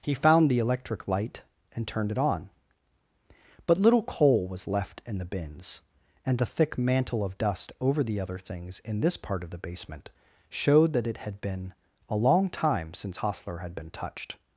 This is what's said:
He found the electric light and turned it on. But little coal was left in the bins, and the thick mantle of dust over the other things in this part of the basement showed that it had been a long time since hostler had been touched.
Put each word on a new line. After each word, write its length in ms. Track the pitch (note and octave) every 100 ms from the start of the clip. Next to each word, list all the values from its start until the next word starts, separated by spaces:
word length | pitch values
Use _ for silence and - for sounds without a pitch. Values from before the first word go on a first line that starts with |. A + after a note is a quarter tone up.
He 120 | -
found 340 | C3+ D#3+ E3 D#3
the 100 | A#2+
electric 480 | A2+ B2+ - G#2+ -
light 360 | F#2+ A2 - _ _ _
and 120 | - A2+
turned 240 | A2+ G#2
it 60 | G#2+
on. 320 | D3 E2+ F2 _ _ _ _ _ _ _ _ _ _ - -
But 120 | E3+
little 240 | G#3 A#3+
coal 440 | A3+ - D3 A#2 F#2
was 200 | F#2 -
left 340 | G2+ G2+ -
in 140 | - G2
the 60 |
bins, 560 | F2 G2 D#2 D2+ - - _ _ _ _
and 140 | - B2
the 60 |
thick 320 | - - D#3 -
mantle 460 | B2 C3 B2 A2+
of 140 | G2 F#2+
dust 340 | G#2+ G2 - -
over 240 | C3 D3+
the 160 | A2+ G#2
other 200 | F#2 F2+
things 400 | - F2 F2+ -
in 180 | - G#2+
this 140 | D#3
part 280 | - - F#2+
of 80 | E2+
the 80 | F2
basement 500 | F2 F2+ - D#2 - _ _ _ _
showed 440 | - - D3 E3
that 140 | C#3 A2+
it 100 | A2+
had 220 | G#2+ G2
been 340 | G2+ F#2 F#2 - _ _ _
a 60 |
long 340 | G#2+ A#2+ F3 F#3+
time 440 | - D#3 G#2+ D#2+
since 240 | - G2+
hostler 440 | - G#2+ - - E2+
had 160 | F2
been 160 | F2+ D#2+
touched. 480 | - - - - - _